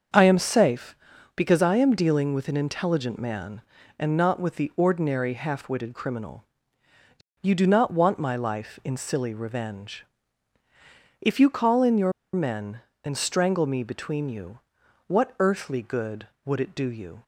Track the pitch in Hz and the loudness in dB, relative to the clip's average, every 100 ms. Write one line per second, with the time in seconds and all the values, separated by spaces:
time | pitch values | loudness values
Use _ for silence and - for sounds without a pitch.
0 | _ 202 190 185 - 240 165 120 - - | _ 6 8 6 2 4 4 2 -10 -20
1 | _ - - - 175 170 175 208 269 208 | _ -20 -14 -6 2 4 4 4 2 4
2 | 165 147 143 139 147 143 143 - 180 165 | 2 2 0 -2 -2 -2 -4 -4 -2 0
3 | 123 110 120 107 90 107 _ _ - - | -2 -6 -6 -6 -8 -12 _ _ -20 -6
4 | 151 156 175 - 175 - 143 - 180 175 | -2 2 2 0 -4 -4 -4 0 0 2
5 | 156 131 127 120 151 139 - 131 113 123 | -2 0 -2 -4 -6 -6 -6 -6 -6 -8
6 | 139 117 98 110 _ _ _ _ _ _ | -6 -6 -8 -14 _ _ _ _ _ _
7 | _ _ _ _ 185 185 190 208 247 165 | _ _ _ _ -2 2 4 4 4 2
8 | 175 202 143 123 120 107 107 - 151 131 | 2 2 -4 -2 -4 -6 -10 -12 -8 -8
9 | - 147 123 110 113 123 110 101 104 - | -4 -4 -4 -6 -6 -6 -8 -10 -14 -18
10 | _ _ _ _ _ _ _ _ - - | _ _ _ _ _ _ _ _ -20 -20
11 | _ _ 226 - 269 - 233 240 247 226 | _ _ -2 4 4 4 2 4 4 4
12 | 185 - _ 185 143 107 104 110 _ _ | 2 -2 _ -2 -2 -2 -8 -12 _ _
13 | 151 139 - 185 180 180 143 131 113 - | -8 -6 -2 0 0 0 0 -2 -4 -10
14 | - 151 143 110 87 110 _ _ _ _ | -6 -6 -4 -8 -12 -16 _ _ _ _
15 | _ 190 190 - 190 196 - 131 110 127 | _ 0 0 0 0 0 -6 -8 -4 -4
16 | 110 107 - _ 139 139 131 165 131 113 | -4 -8 -14 _ -4 -2 -2 -4 -6 -6
17 | 90 104 | -12 -16